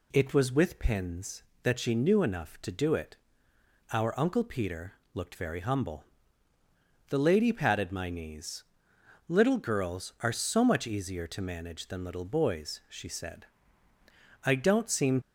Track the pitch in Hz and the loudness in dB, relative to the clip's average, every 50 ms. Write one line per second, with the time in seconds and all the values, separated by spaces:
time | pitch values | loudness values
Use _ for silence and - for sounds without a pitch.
0 | _ _ - 143 131 131 - 143 131 127 127 143 175 185 - _ - - 110 98 | _ _ 2 2 2 4 4 4 4 4 4 4 4 2 0 _ 0 0 2 2
1 | 92 87 85 90 98 - - - - _ _ _ _ 123 123 - - 120 113 117 | -2 -4 -6 -8 -8 -10 -12 -14 -18 _ _ _ _ -2 0 0 0 0 2 2
2 | 127 175 214 208 180 117 92 85 82 - - - - - 92 - 143 160 147 87 | 4 4 4 4 4 2 -2 -4 -8 -10 -16 -10 -10 -8 -2 0 0 2 2 0
3 | 76 - - _ _ _ _ _ _ _ _ _ _ _ _ _ _ - - 110 | -2 -6 -16 _ _ _ _ _ _ _ _ _ _ _ _ _ _ -4 -2 0
4 | 110 113 - - 147 175 - 240 226 233 - 131 107 90 85 80 87 95 - _ | 0 0 0 0 0 0 2 0 -2 -2 -4 -4 -2 -2 -4 -6 -10 -14 -16 _
5 | _ _ _ 95 87 - - - 92 78 82 87 85 120 135 139 113 85 78 71 | _ _ _ -8 -8 -8 -8 -8 -6 -6 -6 -6 -2 -2 -2 -2 -2 -4 -6 -12
6 | - _ _ _ _ _ _ _ _ _ _ _ _ _ _ _ _ _ _ _ | -16 _ _ _ _ _ _ _ _ _ _ _ _ _ _ _ _ _ _ _
7 | _ _ 143 139 139 165 185 220 226 240 226 - 156 120 104 101 101 87 98 95 | _ _ -2 2 4 6 6 6 4 2 0 2 2 2 4 2 0 -2 -2 -4
8 | 92 90 87 85 80 78 78 76 73 - - - - _ _ _ _ _ _ _ | -4 -4 -6 -6 -8 -10 -12 -12 -12 -12 -12 -14 -16 _ _ _ _ _ _ _
9 | _ - - _ _ - 165 190 226 262 269 220 - - 110 101 92 87 90 90 | _ -20 -20 _ _ 0 4 4 4 4 4 0 0 0 0 0 0 -2 -4 -8
10 | - - _ _ - 117 113 - - - - 220 247 254 196 - - 117 104 101 | -10 -12 _ _ -2 -2 -2 -2 -4 0 2 4 4 4 4 2 0 -4 -4 -6
11 | 92 92 95 87 85 80 - - 95 92 90 82 82 85 85 - - _ 98 92 | -4 -4 -6 -6 -6 -6 -6 -6 -4 -4 -6 -6 -8 -10 -10 -12 -10 _ -8 -6
12 | 90 90 87 90 90 95 127 160 160 120 87 78 76 - - - _ _ - - | -6 -6 -6 -8 -8 -4 0 2 2 2 0 -2 -6 -12 -14 -14 _ _ -16 -14
13 | - 78 - - - 82 82 85 - _ _ _ _ _ _ _ _ _ _ _ | -12 -10 -10 -10 -10 -10 -12 -14 -20 _ _ _ _ _ _ _ _ _ _ _
14 | _ _ _ - - - - _ - 135 135 131 127 185 202 226 233 - - - | _ _ _ -20 -20 -20 -20 _ 0 0 0 4 4 4 4 4 2 -2 -2 0
15 | 147 131 131 131 - _ | 2 2 2 2 0 _